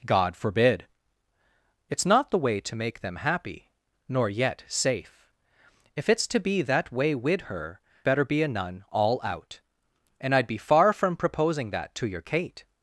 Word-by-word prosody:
"God 95 -5 +3
forbid." 115 +5 +2 1.0
"It's - - 0
not 250 +9 +5
the 205 - +4
way 115 - 0
to 115 - -7
make 115 0 -5
them 95 -3 -8
happy, - - -3 0.4
nor 125 -4 +1
yet 125 +5 -1
safe. - - -2 0.7
If 150 +7 -5
it's 225 +1 +5
to 240 - +1
be 195 -2 0
that 135 -3 0
way 135 +5 +1
wid 150 +9 0
her, 85 - -10 0.2
better 135 +2 +3
be 150 +4 +1
a 155 - +1
nun 95 -4 -6
all 105 +4 +2
out; - - -8 0.6
and 135 0 0
I'd 130 -3 +5
be 110 - -5
far 155 - +6
from 190 -4 0
proposing 155 - -1
that 95 - -6
to - - -2
your - - -7
Kate." - - -4
130 Hz, 175 wpm, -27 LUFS, 105-160 Hz, 1.0 s, far